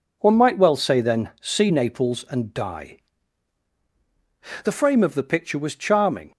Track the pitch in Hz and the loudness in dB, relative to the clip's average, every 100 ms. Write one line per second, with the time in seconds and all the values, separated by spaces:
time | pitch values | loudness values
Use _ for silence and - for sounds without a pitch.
0 | _ _ 208 220 247 202 180 139 - 131 | _ _ 2 4 4 4 2 2 0 0
1 | 117 113 107 _ - - 208 151 120 - | 2 -2 -4 _ -8 0 2 2 -2 -2
2 | 123 120 - 127 107 - 101 80 71 - | -4 -4 -6 -6 -6 -8 -8 -10 -16 -20
3 | _ _ _ _ _ _ _ _ _ _ | _ _ _ _ _ _ _ _ _ _
4 | _ _ _ _ - - - - 285 262 | _ _ _ _ -18 -8 -8 -2 2 2
5 | 175 139 131 165 - 143 147 - - 208 | 2 -2 -4 -4 -4 -6 -6 -10 -2 0
6 | 202 104 76 | 0 -4 -12